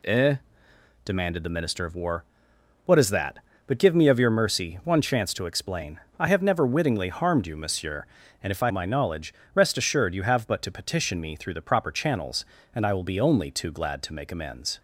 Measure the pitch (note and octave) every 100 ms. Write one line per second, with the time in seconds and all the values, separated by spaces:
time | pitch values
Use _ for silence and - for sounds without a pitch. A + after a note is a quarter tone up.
0 | - A#2 C#3 C#3 _ _ _ _ _ _
1 | - F#2 F2 E2+ E2 E2+ E2 - F2 F2
2 | F2 E2+ _ _ _ _ _ _ - E3
3 | G#2+ G2 C#2+ - _ _ - B2+ F#3+ E3+
4 | D3+ B2 B2 A2+ G#2+ - E2+ F2 E3+ D#3+
5 | - B2+ G2 - F2 - - F2+ D2+ D#2+
6 | - - E3 F#3+ G3 E3+ C3 C#3 D#3 G#2+
7 | F#2 - F3 D#3 F2 D#2 D#2 - D#2+ D2
8 | - - - _ G2 G2 B2 G2 F2+ C3+
9 | A2+ D#2 D#2+ _ _ - G3 - - D3+
10 | G2 F#2+ G2+ B2 A2 G#2 - - - E3+
11 | - F2+ D#2+ D#2 - E2 - A#2 - -
12 | D#3 A2 C2+ - - - _ A#2+ G#2 G2
13 | F2+ F#2 C#3+ C3 C#2+ - F2 D2+ D#2 C#2
14 | - D#2 C#2+ F2 D2 B1 A#1+ -